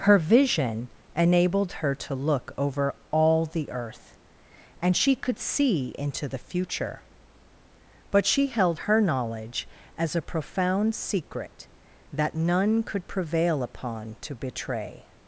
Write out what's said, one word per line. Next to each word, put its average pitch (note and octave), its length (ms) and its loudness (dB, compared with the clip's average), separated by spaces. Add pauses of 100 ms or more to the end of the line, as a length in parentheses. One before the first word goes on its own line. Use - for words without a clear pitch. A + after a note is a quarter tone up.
Her G3+ 160 6
vision D#3 720 2 (260)
enabled F3 580 2
her C#3 200 -2
to - 220 -6
look C#3 420 -2
over C#3 380 -2 (160)
all D#3+ 340 4
the D#3 240 -4
earth, - 460 -10 (640)
and F3+ 160 2
she C4+ 180 2
could - 220 -4
see F3+ 580 0
into C#3+ 320 -4
the B2+ 120 -6
Future, - 640 -4 (1040)
but G3+ 160 4
she C#4 220 2
held F#3 320 2
her A3 240 2
knowledge A#2+ 640 -2 (300)
as E3 180 -2
a E3 60 2
profound F#3 760 0
secret - 720 -6 (460)
that D3 200 0
none F#3+ 520 2
could - 240 -6
prevail E3 520 0
upon A2+ 600 -6
to C3 160 -10
betray. - 720 -6 (180)